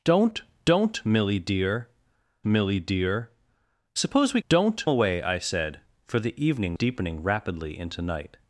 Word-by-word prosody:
'Don't, 205 Hz, +7 st, +4 dB, 0.2 s
don't, 205 Hz, -, +3 dB
Milly 110 Hz, -2 st, +3 dB
dear 100 Hz, +5 st, -1 dB, 0.6 s
Milly 105 Hz, -2 st, +2 dB
dear. 95 Hz, +5 st, -2 dB, 0.6 s
Suppose 275 Hz, -1 st, +3 dB
we 240 Hz, -, +4 dB
don't 190 Hz, +2 st, +4 dB
away,' 100 Hz, -11 st, +2 dB
I 90 Hz, -1 st, 0 dB
said, 80 Hz, -4 st, -3 dB, 0.3 s
for 120 Hz, -, 0 dB
the 115 Hz, +1 st, -3 dB
evening 105 Hz, -, 0 dB
deepening 90 Hz, -6 st, -3 dB
rapidly 90 Hz, -6 st, -3 dB
into 85 Hz, 0 st, -8 dB
night. 85 Hz, -4 st, -6 dB
100 Hz, 135 wpm, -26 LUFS, 90-130 Hz, 0.6 s, Don't